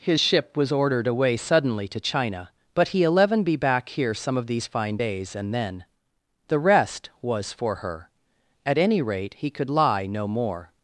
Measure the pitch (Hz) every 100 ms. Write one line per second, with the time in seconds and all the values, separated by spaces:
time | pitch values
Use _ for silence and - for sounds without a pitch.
0 | - 156 - 175 - 151 139 143 139 127
1 | 117 120 131 117 - 160 139 107 101 113
2 | - 143 120 92 90 _ _ - 170 190
3 | 165 180 202 220 175 151 139 127 - -
4 | 123 107 - 127 117 117 - 120 107 107
5 | 117 95 95 104 101 120 104 92 - _
6 | _ _ _ _ _ 151 170 196 107 -
7 | - _ 123 110 98 - 117 95 95 82
8 | - _ _ _ _ _ 139 143 190 214
9 | 113 95 98 - 147 - 135 151 147 101
10 | 98 104 104 110 117 87 85 _